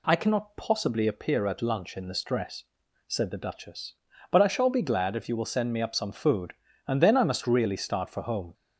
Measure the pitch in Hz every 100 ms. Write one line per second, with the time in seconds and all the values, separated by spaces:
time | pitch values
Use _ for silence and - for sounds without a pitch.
0 | - 160 214 214 - - - - 135 113
1 | 110 104 - 135 101 95 120 110 90 -
2 | 92 92 - - 90 - _ _ _ _
3 | _ - 101 95 101 - - - - _
4 | _ - - 185 202 - 254 254 143 101
5 | 92 107 - 113 110 127 120 113 113 -
6 | 104 - 156 104 90 - _ _ - 135
7 | 175 254 208 123 - 123 110 98 - 101
8 | 90 - 98 110 87 - _